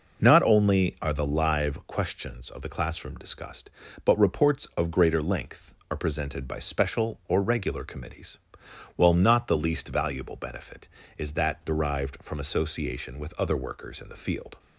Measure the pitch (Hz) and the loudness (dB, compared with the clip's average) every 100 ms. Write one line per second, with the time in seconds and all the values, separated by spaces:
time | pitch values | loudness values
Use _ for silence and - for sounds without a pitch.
0 | _ _ 117 160 - 107 101 98 92 - | _ _ 6 8 6 6 6 4 2 0
1 | 78 73 71 76 80 76 73 69 - - | -2 -2 0 2 2 2 -2 -4 -6 -4
2 | 92 - 69 58 62 - 73 - 80 82 | -4 -6 -8 -10 -12 -10 -8 -4 -4 -4
3 | 71 73 - - - - - - - - | -8 -10 -8 -8 -10 -14 -18 -20 -20 -2
4 | - 101 101 - 147 139 - - 85 87 | 2 6 4 6 2 2 -4 -2 0 4
5 | 85 78 78 90 62 - - - _ 76 | 4 4 0 -2 -4 -16 -20 -20 _ -2
6 | 85 76 71 - 62 53 - - 95 - | -2 -2 -4 -6 -8 -4 -2 0 0 0
7 | 113 - - 92 101 120 - 69 67 67 | -2 -4 0 0 2 0 -2 -6 -8 -10
8 | 57 - - - _ - - - - - | -12 -14 -14 -14 _ -20 -20 -20 -14 4
9 | 87 85 104 120 - 78 82 80 - 76 | 6 6 6 4 2 0 2 -2 -2 -2
10 | 76 65 - - 62 - - - - - | -2 -6 -10 -10 -10 -10 -14 -20 -20 -20
11 | - - 73 78 78 71 - 78 76 71 | -20 -8 -4 0 -2 -2 -4 -2 0 -2
12 | 69 - - 73 71 80 78 - 71 60 | -4 -8 -10 -6 -2 0 0 -2 -4 -6
13 | - 67 78 - 90 73 64 - 57 - | -10 -8 -8 -6 -2 -2 -4 -10 -12 -14
14 | - - - - - - _ | -14 -10 -6 -6 -8 -20 _